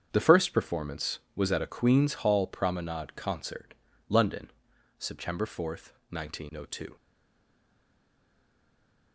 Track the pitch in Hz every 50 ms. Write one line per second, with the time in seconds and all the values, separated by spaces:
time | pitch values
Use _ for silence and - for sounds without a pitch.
0 | _ _ - 107 - - 170 185 - - - 113 - - 85 80 76 71 71 71
1 | - - - - _ _ _ - 98 92 92 80 80 - - - - 123 127 135
2 | 143 143 - - - 107 104 101 95 - - - 98 92 90 90 85 85 82 80
3 | 78 - _ - - 101 87 71 - - - - - _ - _ _ _ _ _
4 | _ _ 95 113 110 92 - - - - _ _ _ _ _ _ _ _ _ _
5 | - - 78 - - - 87 85 - - - - 85 80 78 - - - _ _
6 | _ _ - 82 80 76 - - 82 73 71 73 80 - - - 82 - - _
7 | _ _ _ _ _ _ _ _ _ _ _ _ _ _ _ _ _ _ _ _
8 | _ _ _ _ _ _ _ _ _ _ _ _ _ _ _ _ _ _ _ _
9 | _ _